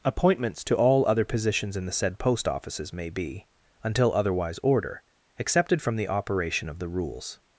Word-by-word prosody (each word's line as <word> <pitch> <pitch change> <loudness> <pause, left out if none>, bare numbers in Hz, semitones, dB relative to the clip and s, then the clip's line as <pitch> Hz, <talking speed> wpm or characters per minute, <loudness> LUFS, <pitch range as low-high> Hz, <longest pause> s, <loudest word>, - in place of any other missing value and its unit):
Appointments 135 - +2
to - - +2
all 135 +2 +6
other 110 0 +3
positions 105 -3 -1
in 95 - -5
the 90 - -6
said 95 0 0
post 125 -1 +1
offices - - -5
may 85 -1 -7
be, 90 +1 -7 0.3
until 115 +2 +2
otherwise 90 -5 0
order, 135 -4 +1 0.4
excepted 175 -1 +2
from 120 -2 -1
the 105 -3 -2
operation 95 -4 -1
of 75 +2 -10
the 90 -1 -6
rules. 90 0 -6
105 Hz, 175 wpm, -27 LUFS, 90-125 Hz, 0.4 s, all